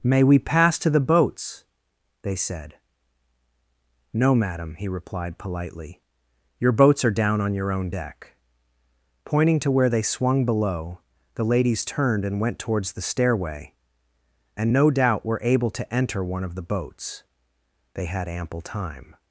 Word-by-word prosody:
"May 135 +2 +5
we 140 +1 +8
pass 165 +4 +4
to 165 - +2
the 150 0 +4
boats?" 160 +2 +1 0.6
they 100 -1 -3
said. 80 -5 -5 1.3
"No, 130 +4 +3
madam," 85 -9 -1
he 100 - -6
replied 90 -1 -7
politely, 85 -4 -9 0.6
"your 125 +1 +3
boats 140 +3 +6
are 115 - +3
down 105 0 +1
on 100 0 -1
your 100 0 -2
own 95 -2 -3
deck," 85 -5 -10 0.9
pointing 155 +1 +3
to 140 -2 0
where 130 -1 +4
they 115 -2 0
swung 130 +4 +1
below. 95 -7 -2 0.3
The 115 - -2
ladies 120 -1 +2
turned 115 -8 -1
and 100 0 -3
went 115 +3 -2
towards 105 -4 -2
the - - -11
stairway, 90 - -1 0.8
and 115 +2 0
no 140 +5 +5
doubt 125 -6 +2
were 115 0 -2
able 120 -1 +2
to 110 - -8
enter 125 -6 -1
one 95 +1 -5
of 90 -1 -9
the 90 -2 -10
boats: 95 -7 -6 0.7
they 95 - -5
had 90 +1 -5
ample 85 -1 -8
time. 85 -7 -10
105 Hz, 155 wpm, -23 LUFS, 90-125 Hz, 1.3 s, we